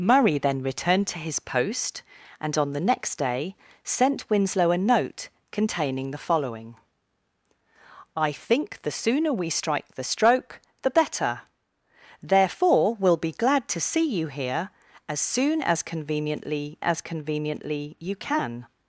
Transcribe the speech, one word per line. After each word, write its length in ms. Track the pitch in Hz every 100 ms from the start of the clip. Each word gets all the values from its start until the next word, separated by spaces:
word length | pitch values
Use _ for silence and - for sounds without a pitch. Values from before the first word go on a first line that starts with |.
Murray 380 | 180 262 226 147
then 240 | 139 135
returned 420 | 135 131 - 185 202
to 100 | 170
his 180 | 160 -
post, 640 | - 131 147 240 - - _ - - -
and 180 | 156 151
on 160 | 143
the 60 | 143
next 380 | 185 - - -
day 380 | 131 123 170 - - -
sent 440 | - - 262 262 -
Winslow 400 | 208 196 190 170
a 60 | 175
note 520 | 202 226 135 - - _ _
containing 580 | - 214 185 143 131 135
the 80 | 147
following: 580 | - 160 131 113 113 117 _ _ _ _ _ _ _ _ _ _ - - - -
"I 140 | 151
think 500 | 147 - 262 - -
the 80 | 151
sooner 420 | - 226 269 320
we 200 | 220 170
strike 420 | - - 147 -
the 100 | -
stroke 560 | - - 220 254 - - _ _
the 80 | 269
better, 520 | 330 311 - 135 120 - _ _ _ _ _ - -
therefore 760 | 151 190 190 - 359 196 180
will 200 | 220 190
be 160 | 175 160
glad 360 | - 240 285 -
to 120 | 170
see 240 | - 320
you 220 | 320 196
here 460 | 156 135 127 139 190 _ _ - -
as 140 | 151
soon 400 | - - 277 320
as 220 | - 165
conveniently 960 | - 165 147 151 151 151 - 151 147 151
as 220 | - 165
conveniently 960 | - 165 147 151 151 151 151 151 147 -
you 160 | 175 196
can. 520 | - 277 127 120 123 _